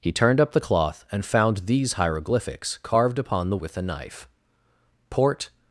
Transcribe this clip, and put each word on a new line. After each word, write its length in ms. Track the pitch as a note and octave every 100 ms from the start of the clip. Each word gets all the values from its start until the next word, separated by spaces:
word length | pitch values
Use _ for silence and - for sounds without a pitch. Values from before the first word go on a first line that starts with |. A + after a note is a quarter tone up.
He 100 | -
turned 300 | - A#2 C3
up 100 | D3
the 60 | -
cloth 460 | - F#2 D#2 - -
and 120 | G2+
found 340 | G2 A#2 A2 G2+ F2+
these 260 | C3+ C3
hieroglyphics 840 | - E2+ D#2 D#2 A#2 - - - -
carved 380 | - A2+ B2 B2
upon 300 | B2+ F#2+ F2+
the 80 | G2
with 180 | E2 -
a 60 |
knife: 460 | F2+ D2 - - - _ _ _ _ _ _ _ _
"Port.... 420 | - C3+ D#3+ - _ _